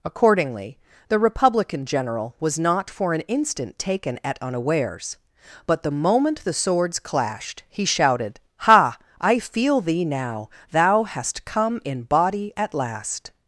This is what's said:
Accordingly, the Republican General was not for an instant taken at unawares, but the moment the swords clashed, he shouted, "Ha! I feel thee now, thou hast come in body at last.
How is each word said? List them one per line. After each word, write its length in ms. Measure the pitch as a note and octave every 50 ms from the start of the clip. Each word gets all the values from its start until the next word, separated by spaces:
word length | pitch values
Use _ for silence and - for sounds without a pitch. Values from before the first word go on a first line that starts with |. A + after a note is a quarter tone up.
| _
Accordingly, 720 | D3+ _ - A#3+ A3 G#3 F#3+ D3+ C3+ A#2 G#2 F#2+ A2 C3+ _ _ _ - - _ _
the 100 | G#3+ G#3+
Republican 680 | A3 A3+ A3 - C4+ C4 A3 A3+ F#3+ - - D3 C3+
General 500 | B2+ - C3+ C3 A#2+ A2+ A2+ G#2+ A#2+ - _
was 180 | D#3 D#3 C#3+
not 320 | D#3+ E3 E3+ F3 F#3+ F#3 -
for 240 | - - G3 F3 E3
an 80 | D#3+
instant 560 | D#3+ - A3+ C#4+ D4+ - - - B2+ G2+ -
taken 420 | - - G3 F#3+ F#3+ - C3 B2 - -
at 180 | C#3 C3 -
unawares, 760 | - B2+ B2+ B2 A#2+ C#3+ E3 D#3 B2 G2+ E2 E2+ - - - _ _ _ _ _ _ - - - _
but 180 | - E3 D#3+ -
the 80 | D3+
moment 520 | C#3+ D3 D#3 F3 A3 B3+ C#4+ D#4 D#4 - -
the 100 | F#3+ D#3+
swords 460 | - - G3 F3+ F3 F3 F3 F3 -
clashed, 640 | _ - - C#3 A#2+ G#2+ G#2+ G2 - - - - - _
he 160 | - - G3+
shouted, 540 | - - - D#3 C#3 B2+ B2 A#2 G#2 - - _ _ _
"Ha! 400 | _ - - A3 G3+ D#3+ A#2+ - _ _ _ _ _
I 180 | - F#3+ A#3+ A#3+
feel 420 | - - - A3+ A#3+ C#4+ C#4+ C4
thee 220 | F3+ E3 D#3+ F3 F3
now, 440 | D#3 C#3+ C3 C3 A#2+ A2+ G#2+ G#2+ _ - - - _
thou 320 | - D#3+ E3+ F#3 G3+ A3 A3+
hast 420 | G#3 - C3 A#2+ - - - _
come 360 | - - A3 A3 A3+ A#3 A#3 -
in 180 | C#3 C3+ B2+ A#2+
body 500 | - C#3+ D#3 F3 F#3 G#3 G3+ G3+ G#3 -
at 180 | - G#3+ G#3 -
last. 580 | D3 C3 A#2 A2 G#2+ - - - - _ - _ _ _